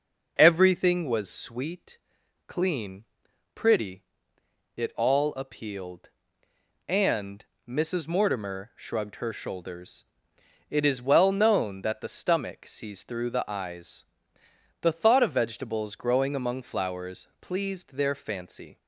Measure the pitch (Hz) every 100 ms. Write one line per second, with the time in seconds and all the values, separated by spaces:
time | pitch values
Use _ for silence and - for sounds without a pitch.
0 | _ _ _ - 160 160 185 180 180 175
1 | 151 113 98 - - 120 147 180 - -
2 | _ _ _ _ - - 185 139 101 95
3 | - _ _ _ _ - 220 190 101 92
4 | _ _ _ _ _ _ _ - 117 -
5 | 120 139 151 - 135 - 110 98 92 90
6 | - _ _ _ _ _ _ _ - 196
7 | 190 113 98 101 - _ - 131 160 180
8 | 147 175 208 123 101 95 104 - - 113
9 | 104 - 120 107 113 92 87 87 90 -
10 | _ _ _ _ _ _ _ 147 143 127
11 | 123 151 196 196 220 196 110 95 107 110
12 | 107 - - 165 101 - - - 107 98
13 | - 120 120 120 - 101 92 87 85 -
14 | _ _ _ _ _ _ _ _ 165 -
15 | 220 254 220 127 117 - 120 110 107 -
16 | 120 127 139 143 123 127 - 107 92 92
17 | 90 92 - _ - 185 196 190 - 131
18 | 139 139 - 95 90 - 82 -